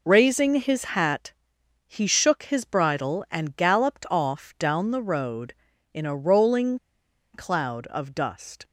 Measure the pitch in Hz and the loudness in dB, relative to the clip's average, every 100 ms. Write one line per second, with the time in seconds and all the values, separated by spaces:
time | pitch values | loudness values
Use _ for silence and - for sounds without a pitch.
0 | - 202 262 254 277 285 247 262 - 196 | 6 6 6 2 0 0 0 -2 -2 -2
1 | 156 147 - _ _ _ _ _ _ - | -2 -2 -10 _ _ _ _ _ _ -4
2 | 202 - 302 294 - 277 - 196 160 143 | 0 2 2 2 -2 -6 -2 0 2 0
3 | 135 175 - 165 156 - 175 208 262 _ | -4 -4 -6 -6 -6 0 2 4 2 _
4 | - 180 139 139 - _ 156 156 214 254 | -2 0 0 -4 -12 _ -2 0 -2 -4
5 | 208 151 127 113 120 - _ _ _ 156 | -4 -4 -4 -6 -10 -16 _ _ _ -8
6 | 151 143 151 202 226 247 247 247 _ _ | -6 -4 4 4 6 2 0 -4 _ _
7 | _ _ _ - - 175 131 117 - - | _ _ _ -18 -4 -2 -2 -6 -8 -8
8 | 139 135 131 98 - - - | -6 -4 -4 -6 -20 -20 -20